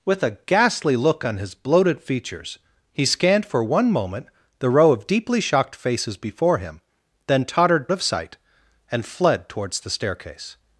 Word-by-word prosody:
With 195 0 -1
a 105 -4 -2
ghastly 185 - +3
look 155 +6 +1
on 115 -5 -3
his 100 -1 -9
bloated 170 - +2
features, 130 -3 -7 0.3
he 140 - -1
scanned 185 +10 +3
for 205 - -1
one 215 - +2
moment 100 - -4 0.3
the 130 - 0
row 155 +5 +7
of - - -2
deeply 230 +4 0
shocked 135 -7 0
faces 115 -4 -4
before 155 - 0
him, 80 -3 -13 0.5
then 135 -2 +2
tottered 170 -1 +2
of 190 0 -2
sight, - - -3 0.5
and - - -3
fled - - 0
towards - - -5
the - - -14
staircase. - - -7
150 Hz, 165 wpm, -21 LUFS, 120-185 Hz, 0.5 s, row